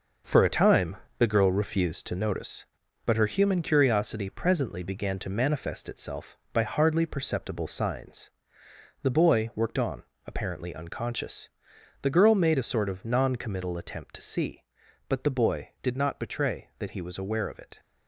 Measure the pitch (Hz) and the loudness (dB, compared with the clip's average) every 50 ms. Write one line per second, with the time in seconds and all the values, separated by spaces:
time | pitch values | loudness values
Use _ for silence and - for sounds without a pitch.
0 | _ _ _ _ _ - - 131 95 90 - - 180 214 185 107 90 85 92 - | _ _ _ _ _ 4 6 6 6 6 2 4 4 4 4 4 2 -2 -6 -10
1 | - _ _ _ 120 107 107 101 98 95 92 98 101 - - 98 90 85 80 - | -16 _ _ _ 0 2 4 4 4 4 4 2 -2 0 0 0 2 2 0 -6
2 | - - 90 90 107 107 95 - - - - - - _ _ _ _ _ _ _ | -6 -6 -4 -2 -2 -2 -2 -4 -6 -10 -12 -12 -14 _ _ _ _ _ _ _
3 | _ - 113 110 110 104 - - 196 202 190 180 - - 151 147 139 127 113 104 | _ 0 2 2 2 2 4 2 2 2 2 0 0 2 4 4 4 4 4 2
4 | 104 - - 107 101 92 _ - - 175 185 156 135 - - 90 87 - 98 - | 0 -2 -4 -4 -6 -6 _ -2 0 0 2 2 0 -4 -4 -6 -6 -6 -4 -4
5 | 101 98 95 95 - 95 95 110 123 147 156 - - - 76 - - - - - | -2 -2 -2 -2 -4 -4 -2 0 0 0 0 -2 -2 -6 -6 -6 -10 -10 -10 -8
6 | - - 71 73 - - - _ _ _ _ 113 107 - - - 156 160 151 165 | -8 -6 -6 -8 -10 -12 -20 _ _ _ _ -2 0 0 0 2 2 2 2 0
7 | 165 - - 143 - - - 95 - - 90 85 80 - - - 113 95 78 62 | -2 -2 -4 -6 -4 -2 -4 -4 -4 -6 -6 -6 -4 -4 -2 -2 -2 -4 -4 -6
8 | - - - - - _ _ _ _ _ _ _ - - - - - - _ _ | -12 -16 -18 -20 -20 _ _ _ _ _ _ _ -20 -20 -20 -20 -20 -20 _ _
9 | - 135 120 151 170 170 131 110 110 110 - 110 113 110 _ 131 120 101 73 58 | -4 0 2 4 4 6 4 4 2 -2 -2 -2 -2 -2 _ -2 -2 -2 -4 -8
10 | - _ _ _ _ - - - 95 92 90 - - 90 - - 82 85 - - | -14 _ _ _ _ -6 -6 -4 -4 -4 -4 -6 -8 -8 -8 -8 -10 -10 -8 -6
11 | 117 120 117 - - - - - - _ _ _ _ _ - - - _ _ _ | -4 -4 -4 -4 -6 -8 -10 -12 -14 _ _ _ _ _ -20 -20 -20 _ _ _
12 | - 139 135 170 202 220 220 202 170 160 160 139 117 - - 113 104 98 92 92 | -4 2 4 6 6 6 6 6 4 4 2 2 0 0 0 0 2 0 -2 -4
13 | - 113 120 127 135 131 127 120 - 117 98 92 87 90 87 85 - - - 82 | -2 0 2 2 2 2 0 -2 -4 -4 -4 -2 -2 -2 -4 -4 -6 -6 -8 -8
14 | 73 _ - - - - - 170 156 85 - _ _ _ _ _ _ _ _ _ | -10 _ -12 -10 -8 -4 -2 -2 -2 -2 -6 _ _ _ _ _ _ _ _ _
15 | _ _ 135 - _ 147 131 127 117 101 85 76 - - _ _ - 131 120 131 | _ _ -4 0 _ -2 2 4 2 2 2 0 -4 -10 _ _ -4 -4 -2 0
16 | 143 143 - _ - - - - 147 131 90 69 - _ _ _ 104 98 - 101 | -2 -2 -2 _ -8 -8 -4 -2 -2 -2 -2 -6 -10 _ _ _ -8 -6 -4 -6
17 | 85 87 90 - 95 98 110 110 104 80 64 - - _ - - _ _ _ _ | -6 -6 -6 -6 -4 -2 -2 -2 -2 -4 -6 -10 -16 _ -20 -20 _ _ _ _
18 | _ | _